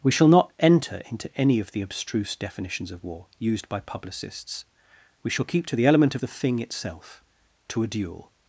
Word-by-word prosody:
We 135 - +4
shall 155 +4 +6
not 175 +3 +8
enter 165 0 +5
into 115 -3 -9
any 135 -4 +4
of 100 - -7
the 105 - -4
abstruse 100 +2 -4
definitions 95 -3 -7
of 90 0 -14
War 85 0 -11
used 115 -2 -2
by - - -5
publicists. - - -10 0.6
We - - -3
shall - - -1
keep 175 -1 -1
to 135 - -3
the 120 +2 +3
element 145 -2 +6
of 130 - -5
the 130 - -4
thing 125 -1 -2
itself, 115 - -9 0.5
to 115 - -2
a - - -1
duel. 100 -6 -7
115 Hz, 200 wpm, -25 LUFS, 100-140 Hz, 0.6 s, not